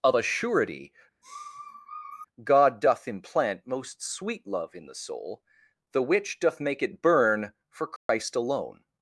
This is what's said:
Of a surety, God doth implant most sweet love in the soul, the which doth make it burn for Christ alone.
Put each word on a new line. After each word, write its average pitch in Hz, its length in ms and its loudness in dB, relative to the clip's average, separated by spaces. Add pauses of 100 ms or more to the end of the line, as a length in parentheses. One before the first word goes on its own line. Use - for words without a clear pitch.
Of 131 120 6
a 117 80 4
surety, 85 720 -2 (1500)
God 139 360 6
doth 131 280 2
implant 101 580 -2
most 131 380 -8
sweet - 420 -8
love 90 300 -6
in 82 100 -16
the 67 80 -18
soul, 76 480 -12 (480)
the 135 100 0
which 185 380 0
doth - 220 0
make 143 200 -2
it - 220 -4
burn 110 520 4 (140)
for - 200 -8
Christ - 480 -4
alone. 120 480 -4 (180)